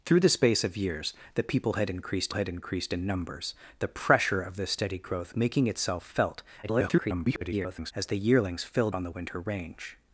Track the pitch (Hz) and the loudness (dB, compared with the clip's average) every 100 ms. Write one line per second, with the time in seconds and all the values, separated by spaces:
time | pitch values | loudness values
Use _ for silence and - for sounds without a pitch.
0 | - 170 180 - 123 107 104 104 95 78 | 6 6 6 6 4 4 0 -2 -2 -2
1 | - - - - - 127 113 104 101 92 | -6 -8 -6 -4 0 0 0 -2 -2 -4
2 | - 98 - 107 95 87 - 92 - 90 | -4 -4 -2 -2 -4 -6 -6 -6 -4 -4
3 | 95 92 85 69 - - - - 104 - | -2 -2 -4 -8 -12 -12 -20 -6 -6 -4
4 | - 139 - 98 90 92 95 - 101 92 | 4 6 6 0 -2 -6 -4 -2 -4 -4
5 | - 92 87 110 117 147 120 - - 90 | -4 -6 -4 0 2 2 0 0 -2 -4
6 | - - 92 - - - - 113 98 - | -4 0 0 -2 -20 -12 -2 0 2 2
7 | 110 90 82 - 87 98 92 - 80 - | 2 0 0 0 -2 -2 -4 -6 -8 -6
8 | - 101 107 127 98 85 - - 107 92 | -2 0 4 4 4 -4 -2 0 0 0
9 | 87 90 87 90 90 101 82 - - - | -4 -6 -8 -6 -4 -6 -8 -12 -16 -16
10 | _ | _